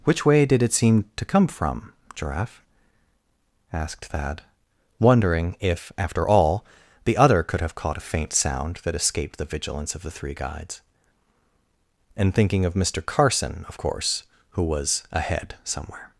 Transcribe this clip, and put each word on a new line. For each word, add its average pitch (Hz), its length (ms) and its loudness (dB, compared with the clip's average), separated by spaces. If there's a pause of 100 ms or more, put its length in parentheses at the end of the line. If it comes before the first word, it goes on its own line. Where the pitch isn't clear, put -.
"Which - 220 0
way 147 200 6
did 131 180 4
it 117 100 0
seem 110 320 4 (100)
to - 100 -8
come 196 220 4
from, 58 460 -6 (220)
Giraffe?" 76 480 -6 (1080)
asked 78 340 -6
Thad, 76 380 -6 (560)
wondering 92 640 4
if 87 380 -2
after 87 280 -2
all 98 400 4 (400)
the 117 140 0
other 113 240 6
could 85 200 -4
have 82 140 -6
caught - 220 -4
a - 140 -10
faint 78 200 -4
sound 76 520 -2
that 82 100 -2
escaped - 440 -4
the 78 140 -8
vigilance 73 440 -8
of - 80 -12
the 78 80 -8
three 71 220 -8
guides; 71 480 -10 (1300)
and 95 160 2
thinking 98 320 2
of 87 120 -2
Mister - 260 -2
Carson, 123 680 0
of - 120 -18
course, - 460 -6 (260)
who - 140 -2
was 76 400 -2 (100)
ahead - 500 -4
somewhere. - 560 -12